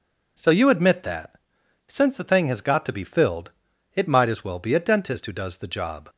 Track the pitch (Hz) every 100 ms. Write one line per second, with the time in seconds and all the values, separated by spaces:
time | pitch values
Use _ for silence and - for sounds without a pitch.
0 | _ _ _ _ - 170 269 185 185 180
1 | - 82 78 _ _ _ _ _ _ -
2 | 277 262 170 190 151 117 - 151 - 101
3 | 90 - 127 85 87 _ _ _ _ -
4 | 180 131 120 110 98 90 107 156 170 214
5 | 185 87 - 95 95 - 87 104 85 78
6 | 76